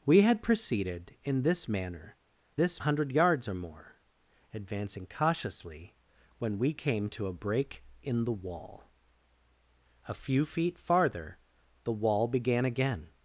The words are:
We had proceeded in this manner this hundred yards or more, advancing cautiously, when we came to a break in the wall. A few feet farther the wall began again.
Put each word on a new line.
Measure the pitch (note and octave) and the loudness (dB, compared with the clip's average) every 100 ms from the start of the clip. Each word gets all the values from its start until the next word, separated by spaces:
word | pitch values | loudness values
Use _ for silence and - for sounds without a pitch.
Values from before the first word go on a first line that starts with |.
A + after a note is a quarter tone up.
We | - F3+ | 8 8
had | G#3 A3+ | 8 4
proceeded | - A3+ - G#2+ F#2 F2 F2 - | 2 0 2 -2 -2 -4 -10 -10
in | - C3+ | -2 0
this | C3+ F3 - | 2 0 0
manner | G2+ F#2 E2+ D#2+ _ _ _ _ | -2 -4 -8 -16 _ _ _ _
this | - E3+ - | -2 0 0
hundred | D3+ D3 C#3+ | 0 0 0
yards | C3+ F3 D3+ A#2 | 4 4 2 -2
or | |
more, | F#2 F2 D#2 - _ _ _ _ _ _ | -6 -8 -12 -20 _ _ _ _ _ _
advancing | A2 G2 G#2 G#2 G2+ F#2 | -12 -8 -6 -6 -8 -12
cautiously, | - D#3 E3 G2+ - E2+ D#2 E2+ _ _ _ _ _ | 0 0 0 -6 -8 -12 -16 -18 _ _ _ _ _
when | A2+ G2+ | -4 0
we | C#3+ | -2
came | D#3 D3 G#2+ G#2 | -2 -2 -2 -4
to | - G2 | -4 -6
a | |
break | F2 G2+ A#2 C#3 - - - | -4 -2 -2 -2 -8 -20 -14
in | C3+ A#2+ | -4 -2
the | A#2 | -2
wall. | G#2+ F2+ E2+ - - - _ _ _ _ _ _ _ _ _ _ _ - | -4 -6 -10 -12 -18 -20 _ _ _ _ _ _ _ _ _ _ _ -10
A | |
few | G#2+ - C3 | -8 0 0
feet | D3+ - F3 E3+ | 2 0 -2 -4
farther | - F3 E3 F2+ D#2 - _ _ _ _ | 2 4 4 0 -10 -16 _ _ _ _
the | - | -4
wall | A2 A2 G#2 A#2 | 0 2 4 2
began | B2+ A#2+ A#2+ | 2 2 2
again. | B2+ B2 C3+ G2 D#2+ _ | 0 0 -2 -2 -8 _